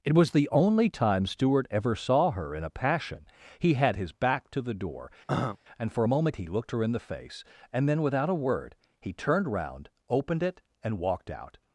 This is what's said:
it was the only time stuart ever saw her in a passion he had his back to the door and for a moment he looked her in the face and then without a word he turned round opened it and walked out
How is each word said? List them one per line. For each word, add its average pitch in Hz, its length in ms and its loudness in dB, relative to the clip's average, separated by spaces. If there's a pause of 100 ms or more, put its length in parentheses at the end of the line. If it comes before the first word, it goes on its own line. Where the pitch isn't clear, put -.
it 147 120 2
was 165 160 6
the 147 200 4
only 214 380 4
time 98 380 2
stuart 135 420 2
ever 107 260 0
saw 147 360 2
her 78 240 -6
in 80 80 -4
a 80 80 -6
passion - 560 -4 (320)
he 170 160 4
had 123 200 2
his 98 160 -4
back 131 400 -2
to 139 100 -4
the 120 120 -6
door 80 380 -8 (680)
and 113 140 -4
for 120 100 0
a 113 60 2
moment 147 300 0
he 87 100 -8
looked 101 240 -4
her 113 120 0
in 113 100 0
the 120 60 -2
face - 440 -12 (280)
and 135 160 0
then 151 140 2
without 147 280 0
a 175 120 0
word 107 340 -2 (240)
he 95 140 -8
turned 165 380 -2
round 73 380 -6 (200)
opened 139 320 0
it 180 220 -6 (200)
and 110 160 -4
walked 90 300 -2
out 62 300 -12 (160)